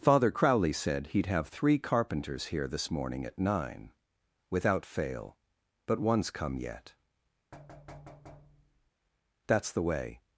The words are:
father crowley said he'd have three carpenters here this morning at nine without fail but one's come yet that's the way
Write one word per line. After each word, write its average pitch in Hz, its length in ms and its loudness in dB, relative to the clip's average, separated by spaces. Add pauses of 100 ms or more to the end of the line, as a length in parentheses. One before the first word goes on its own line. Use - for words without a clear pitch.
father 135 300 6
crowley 110 420 4
said 71 340 -2
he'd 95 200 0
have 85 200 0
three 147 320 2
carpenters 78 720 -2
here 71 220 -2
this 76 200 -6
morning 65 360 -4
at 58 120 -10
nine 80 540 -2 (580)
without 92 360 2
fail 62 520 -6 (500)
but 117 120 0
one's 110 320 2
come 69 260 -4
yet 60 380 -10 (2500)
that's 107 260 2
the 92 120 0
way 65 400 -2 (140)